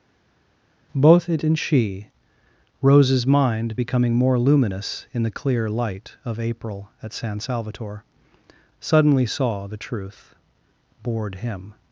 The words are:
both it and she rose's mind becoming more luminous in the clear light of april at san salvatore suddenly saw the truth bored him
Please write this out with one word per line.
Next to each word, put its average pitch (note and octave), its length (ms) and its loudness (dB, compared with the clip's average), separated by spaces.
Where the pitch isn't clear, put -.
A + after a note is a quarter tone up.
both D#3 340 6
it E3 160 -2
and D#3 120 0
she G#2 520 -2
rose's C3+ 420 6
mind A#2 520 0
becoming A#2+ 400 0
more B2+ 240 2
luminous A#2+ 760 0
in A#2 100 -2
the A2 80 0
clear A#2 380 -2
light G#2+ 460 -4
of A2+ 160 -6
april A2+ 520 -8
at A2+ 100 -10
san G#2 280 -6
salvatore G#2+ 640 -8
suddenly D3 460 2
saw G#2 420 -4
the G2+ 80 -8
truth - 600 -12
bored A2 320 -4
him G2+ 380 -8